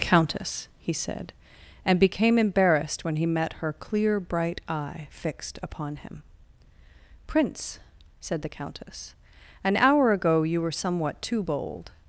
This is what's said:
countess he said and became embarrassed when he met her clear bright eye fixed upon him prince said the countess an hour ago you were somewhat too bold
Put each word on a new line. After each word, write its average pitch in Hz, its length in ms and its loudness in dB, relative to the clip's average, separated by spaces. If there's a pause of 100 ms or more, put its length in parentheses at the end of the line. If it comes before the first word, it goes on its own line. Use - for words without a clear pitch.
countess - 640 0 (120)
he - 120 -4
said - 400 -6 (540)
and 185 140 4
became 220 380 4
embarrassed 180 680 2
when 160 120 -2
he 160 100 0
met 165 280 0
her 156 180 -4
clear 214 460 0
bright 170 500 -2
eye 151 420 -6
fixed - 520 -8
upon 147 360 -8
him - 240 -14 (1040)
prince - 520 -2 (420)
said 160 220 -4
the - 60 -8
countess - 680 -12 (480)
an 202 140 2
hour 262 360 6
ago 165 300 4
you 165 180 0
were 165 120 -2
somewhat 175 500 -2
too 226 200 -2
bold 165 500 -6 (160)